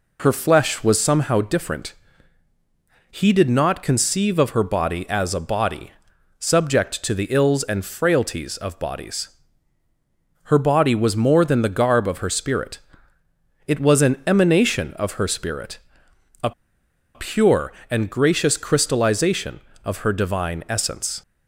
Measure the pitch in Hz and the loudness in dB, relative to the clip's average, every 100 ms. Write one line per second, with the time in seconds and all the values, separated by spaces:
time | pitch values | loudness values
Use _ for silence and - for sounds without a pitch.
0 | _ _ 139 - - 160 - - 113 107 | _ _ 0 0 4 4 2 -2 2 2
1 | - 151 143 113 107 165 - 71 - - | 2 0 2 0 0 -4 -4 -8 -10 -18
2 | _ _ _ _ _ _ _ _ _ _ | _ _ _ _ _ _ _ _ _ _
3 | _ - 196 190 143 123 160 190 - 127 | _ 0 2 4 4 4 2 -2 -2 0
4 | - 190 208 175 131 120 98 98 85 85 | 0 -2 0 2 2 0 0 0 -2 -4
5 | - 104 92 90 80 107 104 78 - _ | -4 -4 -2 -4 -4 -2 -2 -4 -16 _
6 | _ _ _ _ - 165 156 135 95 - | _ _ _ _ 0 0 2 0 0 -6
7 | - 98 101 131 139 139 - 101 - - | -4 -4 0 2 2 0 -2 -6 -6 -4
8 | 170 156 107 87 67 - 98 - 73 69 | 0 2 0 -8 -10 -10 -10 -6 -8 -8
9 | 53 - - _ _ _ _ _ _ _ | -10 -12 -12 _ _ _ _ _ _ _
10 | _ _ _ _ - 147 139 147 143 113 | _ _ _ _ 0 2 4 2 2 2
11 | 113 104 120 160 160 127 113 95 123 120 | 0 2 4 4 4 2 0 0 2 2
12 | 98 87 92 - - 123 - - _ - | 2 -4 -6 -6 -4 -4 -6 -16 _ -20
13 | _ _ _ _ _ _ - 151 143 143 | _ _ _ _ _ _ -4 0 4 4
14 | 139 135 - 196 180 165 233 - 76 - | 4 2 2 4 4 4 2 -2 -6 -4
15 | 104 - 95 - 85 73 - - _ _ | -6 -2 -4 -4 -6 -8 -12 -16 _ _
16 | _ _ _ _ 117 - _ _ _ _ | _ _ _ _ -8 -8 _ _ _ _
17 | _ _ - - 214 104 69 - - 117 | _ _ -6 2 4 4 0 -14 -6 -4
18 | 104 - 147 170 151 - - 147 - 123 | -2 0 0 2 -2 -2 0 0 0 0
19 | 113 104 170 190 - 60 _ - - 101 | 0 2 0 -2 -8 -14 _ -12 -10 -4
20 | 110 98 95 95 87 85 - 110 - 58 | -4 -2 -2 -2 -4 -6 -6 -6 -6 -8
21 | - - _ _ | -10 -10 _ _